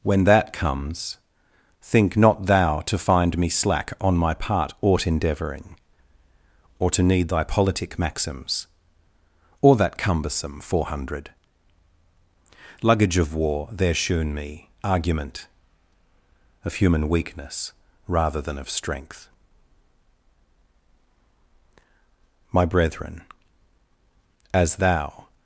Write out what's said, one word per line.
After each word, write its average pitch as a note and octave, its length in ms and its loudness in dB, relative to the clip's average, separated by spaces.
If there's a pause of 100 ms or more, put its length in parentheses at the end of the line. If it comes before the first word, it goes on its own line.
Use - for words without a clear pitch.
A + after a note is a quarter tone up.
When G2 200 4
that G2+ 280 6
comes, C#2+ 680 -6 (640)
think G#2+ 360 2
not G#2+ 300 4
thou F2+ 340 4
to - 160 -4
find F2 400 2
me F2 120 0
slack - 520 -2
On F#2+ 160 2
my E2 160 0
part E2+ 480 -4
aught F#2+ 240 2
endeavouring, D#2 720 -4 (1040)
or F2+ 120 2
to - 120 0
need F2+ 240 2
Thy D#2+ 160 -2
politic F#2+ 560 -2
maxims, - 680 -6 (960)
or C#3 140 8
that G2+ 240 0
cumbersome D2+ 600 -4
four D#2+ 260 -2
hundred C#2+ 440 -8 (1500)
Luggage G#2+ 380 4
of D#2 160 0
war D2 360 -2
there F2+ 220 0
shewn D#2+ 400 -2
me, D2 380 -12 (120)
argument E2+ 640 -4 (1160)
Of D#2+ 100 -6
human E2 320 2
weakness - 680 -4 (340)
rather D#2+ 340 0
than C#2+ 160 -8
of C#2 120 -12
strength. - 600 -10 (3250)
My F2+ 140 4
brethren, E2 560 -2 (1300)
as F2 260 2
thou E2+ 500 -2 (180)